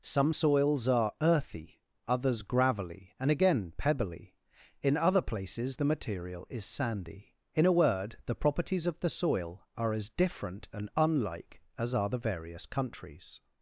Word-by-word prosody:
Some 140 +3 +3
soils 145 -4 +3
are 120 -4 +3
earthy; 150 - 0 0.3
others 125 -1 +1
gravelly, 100 -6 -1
and 135 +2 0
again 150 - +3
pebbly; 120 - -2 0.4
in 140 0 +3
other 185 +4 +4
places 115 - -2
the 145 +3 0
material 90 - -4
is 115 -6 -2
sandy; 100 - -2 0.2
in 160 +2 +5
a 185 - +6
word, 110 - +2
the 120 - -1
properties 175 +4 0
of 170 -2 -2
the 175 - 0
soil 90 - -1
are 115 -1 -1
as 105 -1 0
different 115 - -2
and 105 -1 -8
unlike 145 - 0 0.2
as 120 +2 0
are 100 -3 +1
the 125 - -2
various 85 -7 -4
countries. 135 -3 -6
120 Hz, 150 wpm, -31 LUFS, 100-150 Hz, 0.4 s, a